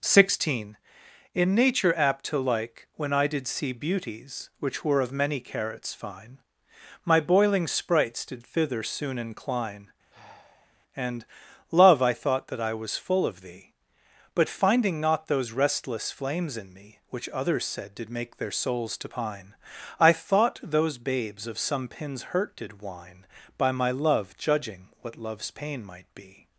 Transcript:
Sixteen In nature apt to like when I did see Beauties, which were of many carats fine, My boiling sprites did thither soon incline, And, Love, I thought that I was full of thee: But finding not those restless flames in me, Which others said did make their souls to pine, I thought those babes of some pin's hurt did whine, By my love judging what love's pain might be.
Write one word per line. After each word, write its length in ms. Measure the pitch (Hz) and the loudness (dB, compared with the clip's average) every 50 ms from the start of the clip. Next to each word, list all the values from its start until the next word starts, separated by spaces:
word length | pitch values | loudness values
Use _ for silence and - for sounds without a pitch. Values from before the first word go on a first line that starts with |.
| - | 0
Sixteen 720 | - - 196 190 190 - - - 160 135 117 107 104 110 _ _ _ _ - - - - - _ _ _ | 6 6 6 6 6 2 -4 -2 -4 -4 -4 -6 -10 -14 _ _ _ _ -20 -20 -20 -20 -20 _ _ _
In 180 | - 180 185 196 | 0 2 4 4
nature 400 | 220 254 269 254 - - 175 165 | 4 4 4 2 2 2 2 2
apt 300 | 165 147 139 139 - - | 4 2 2 2 0 -4
to 140 | - - 139 | -2 -2 0
like 480 | 131 131 120 110 113 - _ - - _ _ | 2 2 0 0 -2 -6 _ -20 -20 _ _
when 180 | - 151 143 143 | -6 -4 0 2
I 140 | 143 143 | 2 2
did 200 | 147 151 143 127 | 2 0 -4 -4
see 240 | - - - 156 131 | -6 -6 -4 -4 -6
Beauties, 800 | 123 117 139 156 190 196 - 120 107 113 127 139 - - - - _ _ | -6 -4 -4 -2 -2 -2 -4 -6 -10 -10 -14 -14 -14 -14 -16 -16 _ _
which 240 | - 139 - - - | -4 -4 -4 -2 0
were 160 | 151 143 139 | 2 2 2
of 120 | 131 123 | 2 0
many 280 | 131 139 143 147 151 127 | 0 -2 0 0 -2 -4
carats 540 | - - - 127 110 110 110 110 - - - | -6 -6 -6 -4 -4 -4 -6 -8 -10 -10 -10
fine, 460 | - - 104 92 95 104 117 131 - _ _ _ _ _ _ _ - - - - - _ | -8 -10 -10 -10 -12 -16 -18 -20 -20 _ _ _ _ _ _ _ -20 -20 -20 -20 -10 _
My 140 | 170 165 165 | 2 2 2
boiling 480 | 143 156 180 196 208 208 202 190 170 | 4 6 6 6 6 6 2 0 0
sprites 580 | 147 - - - - 175 160 135 113 - - - | -2 -4 -6 -2 2 4 4 4 2 -2 -10 -10
did 180 | - 139 117 120 | -10 -12 -14 -14
thither 380 | _ - 165 160 139 131 113 | _ -2 -2 0 0 0 -4
soon 380 | 107 - - - 147 139 131 123 | -4 -6 -6 -6 -6 -4 -4 -4
incline, 720 | 117 113 110 - - - 127 123 117 107 101 101 101 - _ _ _ _ _ - - - - - - - _ _ _ _ _ _ _ _ _ | -6 -8 -10 -8 -6 -4 -2 -2 -4 -6 -8 -12 -18 -20 _ _ _ _ _ -20 -20 -20 -20 -20 -20 -20 _ _ _ _ _ _ _ _ _
And, 300 | 147 127 123 120 117 - _ - - - - - - _ _ | -4 -4 -4 -4 -6 -10 _ -20 -20 -20 -20 -20 -20 _ _
Love, 300 | - 170 185 190 165 123 | 6 10 10 10 10 8
I 100 | 131 123 | 4 2
thought 360 | 117 - - 147 131 131 - - | 2 0 0 -2 -2 -2 -2 -6
that 120 | 135 113 | -6 -4
I 140 | 113 110 113 | -2 -2 -2
was 240 | 110 113 107 - - | -4 -6 -8 -8 -10
full 260 | - - 185 190 175 | -2 0 0 2 2
of 160 | 120 95 92 | 0 -2 -6
thee: 320 | 92 92 87 95 - _ _ _ _ _ _ _ _ _ _ _ _ _ _ | -16 -16 -16 -18 -20 _ _ _ _ _ _ _ _ _ _ _ _ _ _
But 160 | - 165 - | 2 2 2
finding 500 | - - 202 190 233 247 220 202 165 156 | 2 2 2 4 4 4 2 0 -2 0
not 260 | 156 156 160 156 - | 2 0 0 0 0
those 260 | - 151 135 127 110 | 0 0 0 0 -2
restless 580 | 110 127 139 139 - - - 135 117 110 - - | 0 2 2 2 2 -2 -4 -6 -6 -6 -6 -8
flames 480 | - - 139 135 151 180 175 151 117 113 | -8 -6 -4 -4 -2 -2 -4 -4 -6 -8
in 160 | 98 95 90 | -10 -12 -18
me, 240 | 95 101 104 - _ _ _ | -20 -20 -20 -20 _ _ _
Which 220 | - 120 - - | -10 -8 -8 -6
others 340 | - 135 143 170 160 123 - | -6 -2 0 0 0 0 -2
said 300 | - - - 101 101 101 | -4 -6 -8 -10 -10 -10
did 160 | - 113 104 | -10 -10 -6
make 260 | 120 120 120 117 - | -4 -6 -6 -6 -6
their 160 | _ 113 104 | _ -6 -4
souls 460 | - - - 135 123 120 117 110 - - | -4 -4 -2 -2 -2 -2 -2 -6 -6 -10
to 100 | - | -10
pine, 480 | - - 123 117 110 104 98 92 98 - _ - - - - - - - - | -10 -6 -6 -6 -6 -6 -10 -16 -20 -20 _ -20 -20 -18 -16 -16 -16 2 6
I 120 | 165 165 | 6 6
thought 480 | 165 - - - 196 196 226 240 - - - | 6 6 0 2 4 4 4 2 0 -6 -6
those 340 | 165 147 151 160 160 139 | 0 2 2 2 2 -4
babes 480 | 120 117 131 131 131 113 107 104 101 101 | -6 -4 -2 -2 -2 -2 -4 -6 -10 -10
of 140 | 117 107 - | -8 -6 -6
some 300 | - - 147 131 127 120 | -4 -2 -2 -4 -4 -8
pin's 340 | - - 151 147 139 120 - - - | -10 -10 -8 -8 -8 -8 -8 -2 -2
hurt 240 | 180 208 240 _ | -2 -2 -2 _
did 240 | - 117 98 101 98 | -12 -12 -12 -12 -12
whine, 460 | 104 98 90 87 87 90 90 92 95 _ - - - - _ | -10 -10 -10 -10 -14 -18 -20 -20 -20 _ -20 -20 -20 -20 _
By 140 | - 131 131 | 0 0 0
my 200 | 131 127 127 127 | 2 2 0 0
love 460 | 127 135 151 160 139 113 98 - - | 0 0 2 2 2 2 0 -4 -12
judging 500 | - - 156 151 151 127 117 98 90 92 - _ _ | -6 0 0 0 0 0 -6 -12 -14 -18 -20 _ _
what 160 | - 117 - | -12 -12 -10
love's 320 | - 113 110 110 101 - - | -8 -8 -8 -8 -8 -10 -12
pain 340 | _ - 147 151 147 127 107 | _ -10 -10 -8 -8 -8 -10
might 240 | 95 90 90 92 _ _ | -12 -14 -16 -18 _ _
be. 320 | - 98 95 95 - _ _ _ | -18 -18 -18 -20 -20 _ _ _